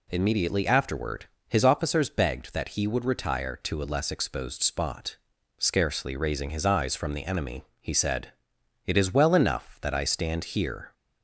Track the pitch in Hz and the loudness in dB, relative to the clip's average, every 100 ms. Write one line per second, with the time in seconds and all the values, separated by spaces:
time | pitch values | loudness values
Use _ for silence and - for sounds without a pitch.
0 | _ 90 98 107 85 98 98 131 - 69 | _ 0 2 2 2 0 2 2 2 -6
1 | 58 53 - _ _ 110 127 147 160 160 | -6 -8 -12 _ _ 4 4 4 2 0
2 | 139 - 87 64 - 80 - - 104 117 | 0 2 0 0 -6 -6 -4 -2 0 0
3 | 120 123 87 65 65 62 - 78 71 71 | 0 -2 -2 -2 -4 -6 -6 -4 -2 -2
4 | - 78 - 69 64 - - - 78 - | -4 -6 -6 -4 -6 -2 -2 0 -4 -4
5 | - - _ _ _ _ - 98 78 - | -12 -14 _ _ _ _ 0 2 2 -2
6 | - 67 78 69 69 76 95 95 67 - | -6 -2 -2 -2 -4 -2 2 2 0 -4
7 | 73 73 - 92 67 62 - _ - 76 | -4 -4 -4 -4 -4 -8 -14 _ -2 0
8 | 78 64 - _ _ _ _ _ - 90 | 0 -2 -6 _ _ _ _ _ 0 2
9 | 92 113 160 175 104 60 - - 73 71 | 4 4 6 6 4 0 -6 -6 -2 -2
10 | 71 - 82 82 - 110 76 52 - _ | -2 -2 -2 -2 -2 -2 -2 -4 -12 _
11 | _ _ | _ _